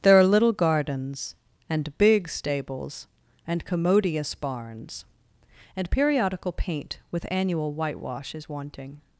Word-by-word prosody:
There 195 -1 +10
are 190 - +10
little 210 +5 +6
gardens, 145 - -1 0.3
and 155 -2 -3
big 205 -4 +6
stables, 135 - -5 0.4
and 170 0 -3
commodious 175 -3 +1
barns; 115 -5 -8 0.7
and 185 -2 -4
periodical 225 - +1
paint 165 -4 -6
with 170 -1 -4
annual 175 -5 -1
whitewash 145 -3 -5
is 155 0 -11
wanting. 145 -1 -10
160 Hz, 115 wpm, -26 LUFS, 145-185 Hz, 0.7 s, There